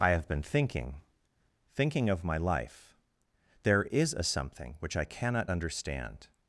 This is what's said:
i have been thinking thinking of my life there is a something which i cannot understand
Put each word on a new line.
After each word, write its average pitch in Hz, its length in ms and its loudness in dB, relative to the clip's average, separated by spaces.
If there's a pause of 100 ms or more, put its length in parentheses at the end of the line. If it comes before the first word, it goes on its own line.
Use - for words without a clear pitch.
i 92 80 4
have 85 180 2
been 76 140 0
thinking 73 600 -2 (720)
thinking 139 340 2
of 87 140 2
my 80 140 0
life 80 600 -2 (640)
there 101 220 4
is 151 320 0
a - 80 -2
something 67 560 -4
which 80 180 -4
i 76 80 2
cannot 120 460 -2
understand 73 800 -4 (200)